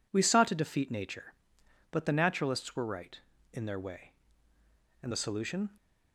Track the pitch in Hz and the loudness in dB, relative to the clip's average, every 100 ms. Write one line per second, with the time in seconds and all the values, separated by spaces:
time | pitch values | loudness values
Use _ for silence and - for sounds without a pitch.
0 | _ 196 190 233 226 160 156 147 135 110 | _ 4 6 6 6 2 0 0 -2 -4
1 | 95 - - _ _ _ _ _ _ 165 | -6 -10 -14 _ _ _ _ _ _ -2
2 | 160 151 175 - 143 127 - - 117 92 | 2 2 2 2 -2 -2 -4 -6 -4 -6
3 | 87 - _ _ _ 127 107 98 95 87 | -8 -20 _ _ _ -8 -4 -4 -6 -12
4 | - _ _ _ _ _ _ _ _ _ | -18 _ _ _ _ _ _ _ _ _
5 | 127 110 - 104 113 180 202 - _ _ | -6 -4 -2 -4 -4 -4 -4 -8 _ _
6 | _ | _